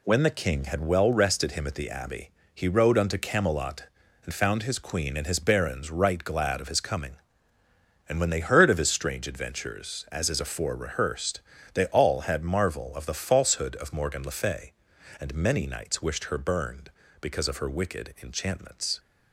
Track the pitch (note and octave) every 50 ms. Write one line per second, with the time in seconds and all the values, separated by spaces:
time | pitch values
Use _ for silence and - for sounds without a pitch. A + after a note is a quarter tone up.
0 | _ - - B2+ D#3 D#3 - - - F#2 D#2 C#2 C2+ C#2 - D2+ D#2+ D#2+ F2+ F#2
1 | G2+ A#2 B2+ G#2+ G2+ G2 - - - F2+ - D#2+ D2 C#2 C2 D2 D2 - - C2
2 | B1+ B1+ B1+ - - - _ _ _ _ _ - B2+ A#2+ G2 A2+ A2+ A#2 A#2 A2
3 | G2+ G2+ G2+ F#2 - - - G#2+ G2+ E2+ D2+ D2 C2+ C#2 C#2 - - _ _ _
4 | _ _ _ _ _ - E2+ - G#2 G2 G#2 A2 G#2+ C3 B2 - - - - F2
5 | D2 C2+ C#2 D2+ D2+ F#2 F2+ D#2+ - A2+ G#2+ G2 F2 D2 B1+ C2 D2 D#2 D#2+ E2+
6 | F#2+ G2 F#2 F2 - - D#2 D#2+ D2+ C#2 C2+ C2+ - - - - - - A2+ F2+
7 | D2 C2 C2+ - _ _ _ _ _ _ _ _ _ _ _ _ _ _ _ _
8 | _ - D#2 E2 F2 E2+ D#2+ D#2 D#2+ - B2 D#3+ F#3 D3 G#2 D#2+ D2+ - - -
9 | - D2 C2+ C2 B1+ C#2+ B1+ B1+ C2 A#1+ C2+ - - A#1+ G#1 G1+ - - - -
10 | - - - D#2 D#2+ - D#2+ C#2+ D2 - - - E2 C#2 B1 B1 B1 B1 - -
11 | A2 D2+ - - - - - - _ _ - - - - _ F2+ F#2+ - - A2+
12 | C#3 F2+ C2+ C2 - - E2 D#2 D#2+ E2+ F#2 G2+ G#2 F#2 D#2 C2+ A#1+ C2 C#2 D#2
13 | D#2 - D2+ - - - C3+ C3 C3 - - - C#2 C2 - - - - - D#2
14 | D2 D2 - C#2 C2+ C#2+ - - - G#2 D#2 - - - _ _ _ _ _ _
15 | - - - - D2+ C#2 C2+ D#2+ E2+ G#2+ C#3+ A#2 D2+ C2+ B1 A1+ - - - -
16 | - D#2+ D#2+ - - - D2+ C2+ C2+ F#2 F2+ F2 C#2+ A#1+ B1 C2+ - - _ _
17 | _ _ _ - - D2+ - - - C2+ - - C#2+ C2+ C2+ D#2+ - - - G#1
18 | G#1+ - - - - A#1+ B1 - - F#2+ F2+ - - - - _ - - - -
19 | _ _ _ _ _ _